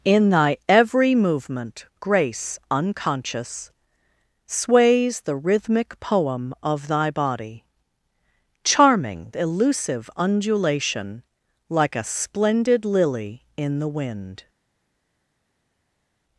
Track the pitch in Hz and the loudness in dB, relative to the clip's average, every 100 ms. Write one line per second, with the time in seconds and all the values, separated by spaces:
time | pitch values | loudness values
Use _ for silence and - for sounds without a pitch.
0 | 196 208 202 175 147 143 - 208 233 262 | 4 4 6 4 4 0 4 4 4 2
1 | 262 254 190 151 - 127 117 - - _ | 4 4 2 0 -4 -10 -10 -14 -20 _
2 | 190 202 135 110 - - _ 135 185 202 | 0 0 0 -4 -12 -12 _ -2 -2 -2
3 | 165 139 - 117 120 - - _ _ _ | -4 -4 -6 -8 -8 -14 -16 _ _ _
4 | _ _ _ _ _ - - 240 240 247 | _ _ _ _ _ -6 4 6 6 4
5 | 247 - - 139 160 208 - 220 240 - | 0 -4 -6 -4 0 -2 0 -2 -2 -12
6 | - 202 147 127 123 - 151 151 147 151 | -2 0 0 -4 -8 -6 -4 -4 -2 -2
7 | 156 151 143 120 110 113 _ _ _ _ | -2 -2 -4 -4 -10 -18 _ _ _ _
8 | _ _ _ _ _ _ - - 277 226 | _ _ _ _ _ _ -2 6 6 4
9 | 120 87 98 - 156 170 262 277 - 123 | -4 -10 -12 -6 -4 0 0 0 -4 -6
10 | 110 - 185 208 202 208 175 147 - 117 | -8 -4 0 0 0 0 0 -2 -4 -6
11 | 98 113 _ _ _ _ _ 165 147 123 | -8 -12 _ _ _ _ _ 0 0 -2
12 | 110 - - 202 214 226 233 240 214 196 | -6 -8 -6 -2 0 2 2 0 2 2
13 | 160 123 104 117 _ - 143 143 151 147 | 2 -2 -10 -14 _ -6 -4 -2 -4 -6
14 | 131 107 95 95 _ _ _ _ _ _ | -6 -8 -12 -14 _ _ _ _ _ _
15 | _ _ _ _ _ _ _ _ _ _ | _ _ _ _ _ _ _ _ _ _
16 | _ _ _ | _ _ _